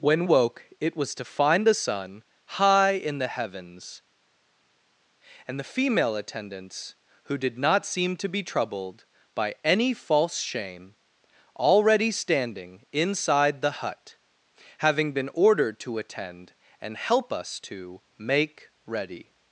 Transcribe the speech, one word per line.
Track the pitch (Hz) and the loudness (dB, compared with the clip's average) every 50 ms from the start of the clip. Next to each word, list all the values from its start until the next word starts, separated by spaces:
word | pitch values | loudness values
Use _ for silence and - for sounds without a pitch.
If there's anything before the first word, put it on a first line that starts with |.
When | 147 147 156 165 | 4 4 4 4
woke | 175 185 160 135 120 117 - - - _ - _ | 4 6 6 6 6 2 -2 -8 -20 _ -10 _
it | 147 170 - | -4 -4 -2
was | 160 143 - - | -2 -6 -4 -4
to | - 123 | -10 -10
find | - - - 143 147 165 190 214 | -8 0 2 4 4 4 4 4
the | 220 214 | 4 2
sun | - - 127 107 98 95 92 95 107 _ _ _ _ _ - - - | 2 -2 -4 -4 -4 -6 -10 -14 -18 _ _ _ _ _ -12 -2 2
high | 196 196 196 196 196 196 | 4 6 6 6 4 4
in | 196 190 - 151 147 | 0 -2 -4 -4 -2
the | 139 131 | -2 -4
heavens, | 120 - 131 117 101 92 95 90 87 87 90 - - - - _ _ _ _ _ _ _ _ _ _ _ _ _ _ _ _ _ _ _ _ _ _ _ _ _ - - - - | -4 -2 -6 -6 -6 -6 -12 -14 -14 -16 -16 -16 -16 -18 -18 _ _ _ _ _ _ _ _ _ _ _ _ _ _ _ _ _ _ _ _ _ _ _ _ _ -20 -20 -16 -12
and | - 131 139 | -10 -8 -8
the | 135 - | -10 -6
female | - 254 262 277 233 185 139 117 107 | -2 0 0 2 4 2 2 2 0
attendants, | 107 104 - - 113 104 101 98 95 92 95 - - - - - _ _ _ _ _ _ | -4 -6 -6 -10 -10 -10 -8 -10 -12 -12 -12 -14 -14 -14 -14 -18 _ _ _ _ _ _
who | - 143 | -6 -4
did | 135 127 127 117 120 | -2 -2 -4 -2 0
not | 135 151 180 202 - | 2 2 2 2 0
seem | - - 180 180 180 185 | -4 -4 -2 -2 -2 -2
to | - - 190 | -4 -4 -4
be | 170 202 | -4 -4
troubled | 185 - - 143 117 107 104 98 95 92 92 117 _ _ _ _ _ _ _ | -6 -4 -2 -2 -2 -2 -4 -8 -8 -8 -10 -16 _ _ _ _ _ _ _
by | 113 107 107 - _ | -4 -4 -4 -4 _
any | - 156 180 214 240 262 | 0 0 2 2 2 -2
false | 240 - - - 156 147 160 165 - - | -2 -6 -2 0 2 2 2 0 -4 -8
shame, | - - - 120 101 95 90 87 90 95 107 _ _ _ _ _ _ _ _ _ _ _ _ | -8 -6 -6 -6 -6 -8 -10 -14 -16 -20 _ _ _ _ _ _ _ _ _ _ _ _ _
already | - 120 143 180 208 208 220 220 208 220 226 | 0 4 6 6 6 6 6 4 4 2 0
standing | 208 - - - 165 139 127 120 101 95 90 90 92 101 _ _ | -2 -4 0 0 0 0 0 -2 -6 -10 -12 -14 -18 -20 _ _
inside | - 147 165 190 202 - - - 147 143 143 147 143 135 | -2 0 0 0 0 -2 0 2 4 4 4 4 2 0
the | 143 143 139 - - | -2 -2 -2 -2 -8
hut, | 104 - _ _ - - _ _ _ _ _ _ _ _ _ - - - _ | -8 -8 _ _ -20 -20 _ _ _ _ _ _ _ _ _ -20 -20 -8 _
having | - 156 147 147 156 151 | 2 2 4 4 0 0
been | 135 135 131 139 - | 0 -2 -4 -2 2
ordered | 160 185 220 214 170 135 113 110 _ | 4 6 6 6 6 2 0 0 _
to | - 127 113 110 | -8 -6 -6 -6
attend | 107 - - - 98 90 90 90 90 - _ _ _ _ _ _ | -6 -6 -8 -10 -8 -10 -10 -14 -18 -20 _ _ _ _ _ _
and | 107 107 110 | -10 -10 -10
help | - - - 233 262 254 _ | -8 0 2 2 2 2 _
us | - 92 87 - - - | -6 -6 -6 -8 -12 -12
to | - - 104 95 92 90 90 92 _ _ _ | -12 -12 -12 -12 -12 -12 -14 -16 _ _ _
"make | - 107 120 139 147 156 151 _ - - _ _ _ _ | -10 -2 0 2 2 2 0 _ -20 -20 _ _ _ _
ready." | - 113 107 98 90 90 90 - _ _ _ _ _ | -6 -6 -6 -6 -6 -10 -14 -14 _ _ _ _ _